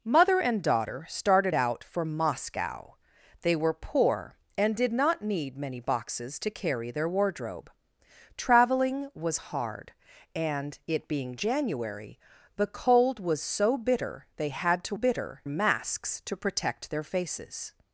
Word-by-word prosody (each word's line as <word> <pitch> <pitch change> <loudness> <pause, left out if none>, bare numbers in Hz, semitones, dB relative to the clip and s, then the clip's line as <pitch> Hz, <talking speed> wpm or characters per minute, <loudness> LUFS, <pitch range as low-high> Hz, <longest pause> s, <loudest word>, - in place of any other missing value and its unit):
Mother 350 +11 +7
and 235 - +1
daughter 115 +6 0
started 190 -2 +4
out 120 -4 +1
for 170 -2 -4
Moscow. 155 -2 -3 0.5
They 170 -1 +3
were 160 +1 +2
poor 215 - 0 0.2
and 210 +1 +2
did 245 -1 +1
not 290 +7 +3
need 165 -11 -3
many 135 -3 -6
boxes 120 +3 -3
to 215 - -2
carry 120 - -3
their 155 +2 -1
wardrobe. 195 +2 -2 0.7
Traveling 260 +3 +5
was 165 -1 -3
hard, - - -5 0.4
and, 145 -3 -3
it 160 -2 -2
being 135 -5 -3
January, 125 - -2 0.4
the 205 0 +1
cold 245 +1 +4
was 165 -6 -1
so 215 +6 +2
bitter 250 +1 -2
they 150 -2 -2
had 175 +5 +1
to 205 - -3
bitter 250 +4 -1
masks 165 +9 0
to - - -5
protect - - -3
their 150 0 -2
faces. 180 +1 -5
175 Hz, 135 wpm, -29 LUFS, 145-235 Hz, 0.7 s, Mother